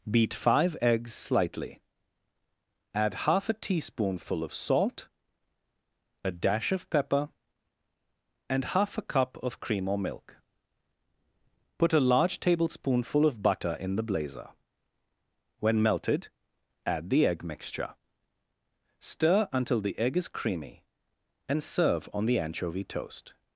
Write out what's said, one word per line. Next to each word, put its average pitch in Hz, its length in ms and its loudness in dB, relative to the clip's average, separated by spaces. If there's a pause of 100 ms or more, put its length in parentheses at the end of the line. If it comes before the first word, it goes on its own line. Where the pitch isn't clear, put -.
Beat 113 240 4
five 147 480 2
eggs 117 320 2
slightly, 90 680 -2 (1120)
add 107 380 0
half 185 200 0
a 226 40 -2
teaspoonful 98 880 -2
of 80 80 -6
salt, - 580 -2 (1120)
a 95 80 -2
dash 98 400 -2
of 190 180 -4
pepper 143 400 0 (1200)
and 135 240 -2
half 196 240 0
a 208 60 -6
cup - 400 0
of 127 160 -6
cream 95 280 -2
or 101 120 0
milk. 82 380 -8 (1400)
Put 165 160 4
a 160 60 6
large 131 400 4
tablespoonful 151 840 0
of 120 180 0
butter 92 360 2
in 95 160 -2
the 110 80 -2
blazer; 78 460 -4 (1080)
when 110 240 2
melted, 110 460 2 (540)
add 85 280 -2
the 139 160 4
egg 87 160 -2
mixture. - 500 -8 (1040)
Stir 185 540 2
until 127 280 0
the 98 180 -2
egg 131 180 0
is 180 100 -2
creamy, 78 560 -6 (640)
and 147 140 0
serve 120 500 0
on 104 140 -2
the 117 140 2
anchovy 85 440 -4
toast. - 520 -10 (200)